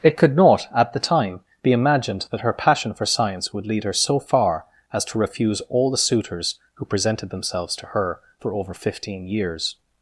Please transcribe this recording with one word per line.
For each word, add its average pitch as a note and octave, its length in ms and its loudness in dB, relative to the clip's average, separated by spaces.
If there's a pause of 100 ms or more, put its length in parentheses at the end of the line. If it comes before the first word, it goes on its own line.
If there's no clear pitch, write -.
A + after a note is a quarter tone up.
It D#3 140 6
could C#3+ 180 6
not D#3 400 6
at A#2+ 180 2
the C#3+ 60 -2
time G2+ 420 0 (220)
be B2+ 100 6
imagined A#2+ 580 2
that A2+ 100 -6
her A2+ 120 0
passion B2+ 400 2
for G#2+ 120 -4
science G2 480 -2
would G2+ 140 -8
lead G#2+ 180 -2
her G2 100 -4
so C#3+ 260 0
far F#2+ 460 0 (280)
as G#2 120 -2
to - 120 -6
refuse G#2+ 520 0
all C3 200 2
the B2+ 80 -2
suitors - 580 -2 (200)
who - 100 -8
presented G#2+ 440 -2
themselves F#2 480 -6
to - 100 -16
her G2+ 320 -2 (200)
for G#2+ 140 -6
over F#2+ 200 -6
fifteen - 520 -8
years. F#2 500 -4 (260)